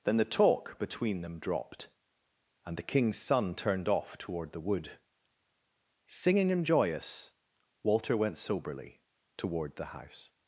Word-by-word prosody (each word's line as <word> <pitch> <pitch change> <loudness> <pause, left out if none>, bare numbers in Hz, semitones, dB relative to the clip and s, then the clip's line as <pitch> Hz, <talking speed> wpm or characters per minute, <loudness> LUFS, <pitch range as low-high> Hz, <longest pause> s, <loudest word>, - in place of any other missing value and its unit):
Then 110 - +2
the 110 - +4
talk - - +3
between 100 -7 -3
them 85 -1 -10
dropped, - - -5 0.8
and 85 -1 -8
the 85 - -7
King's 120 -6 +2
Son 110 -5 +3
turned 95 -4 -1
off - - -1
toward 85 -4 -8
the 85 - -8
wood, 90 -3 -4 1.1
singing 185 +1 +4
and 175 -2 +1
joyous; 120 - +1 0.5
Walter 110 +2 +2
went 110 -1 0
soberly - - -5 0.4
toward 80 -4 -4
the - - -8
house. - - -11
105 Hz, 135 wpm, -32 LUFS, 85-115 Hz, 1.1 s, the